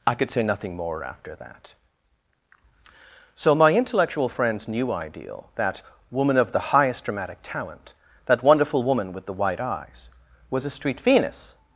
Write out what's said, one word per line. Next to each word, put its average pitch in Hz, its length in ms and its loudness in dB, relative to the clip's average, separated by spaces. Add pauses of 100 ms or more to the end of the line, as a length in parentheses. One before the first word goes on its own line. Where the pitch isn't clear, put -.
I 120 100 4
could 135 160 -2
say 120 120 0
nothing 101 320 -2
more 82 280 -6
after 71 320 -12
that. - 400 -20 (1600)
So - 200 4
my 156 180 8
intellectual 180 560 0
friend's 113 380 -2
new 120 240 -2
ideal, 78 640 -10
that 98 260 -2 (280)
woman 135 280 2
of 123 140 2
the - 220 -2
highest 139 320 2
dramatic 95 380 -6
talent, - 500 -12 (320)
that 120 180 2
wonderful 143 400 4
woman 117 300 -2
with 95 120 -12
the 98 80 -8
white 95 260 -2
eyes, 101 500 -8 (400)
was 127 160 -4
a 143 40 -4
street - 300 -6
Venus! - 560 0 (200)